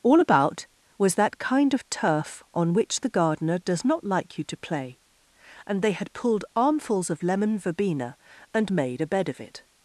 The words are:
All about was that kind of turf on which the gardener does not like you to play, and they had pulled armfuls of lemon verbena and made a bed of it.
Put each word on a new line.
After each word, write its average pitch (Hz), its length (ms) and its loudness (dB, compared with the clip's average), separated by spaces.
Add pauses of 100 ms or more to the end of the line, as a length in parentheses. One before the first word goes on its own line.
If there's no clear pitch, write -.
All 277 160 6
about 160 460 2 (320)
was 196 180 2
that - 240 2
kind 277 340 2
of - 160 -4
turf - 540 -2 (100)
on 170 200 2
which - 280 0
the 262 80 -4
gardener 165 480 0
does 180 260 -4
not 311 200 0
like 190 340 -4
you 156 60 -6
to - 140 -10
play, 131 420 -8 (680)
and 196 160 -2
they 208 120 2
had 180 200 -8
pulled 220 320 -2 (100)
armfuls 240 540 0
of 170 140 -4
lemon 202 340 0
verbena 160 580 -2 (380)
and 220 180 0
made 131 300 0
a 156 80 -2
bed 190 220 0
of - 100 -8
it. - 240 -16 (220)